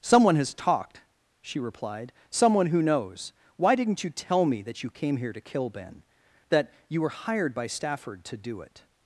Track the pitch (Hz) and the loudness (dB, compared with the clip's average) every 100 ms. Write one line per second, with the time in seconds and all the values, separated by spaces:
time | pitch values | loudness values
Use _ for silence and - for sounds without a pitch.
0 | - 240 220 156 135 - - 139 - - | 6 8 8 4 0 -2 0 0 -4 -16
1 | _ _ _ _ - 147 120 - 110 104 | _ _ _ _ -10 -8 -8 -8 -10 -8
2 | 123 _ _ - 233 208 175 170 160 147 | -12 _ _ 2 4 6 4 2 2 0
3 | 98 92 - _ _ - 185 247 233 202 | -2 -12 -16 _ _ 0 2 2 0 -2
4 | 175 - - 185 165 113 104 - 123 - | -4 -10 0 2 2 0 -6 -10 -12 -6
5 | 147 135 120 107 - 143 123 101 92 82 | -4 -2 -4 -10 -8 -6 -6 -8 -14 -18
6 | _ _ _ _ _ 156 - _ _ 160 | _ _ _ _ _ 0 0 _ _ -2
7 | 156 - - 220 160 123 117 - 151 143 | -2 -4 -4 -2 -2 -4 -8 -6 -6 -6
8 | - 95 - 117 113 104 - - _ _ | -8 -14 -14 -12 -10 -10 -12 -20 _ _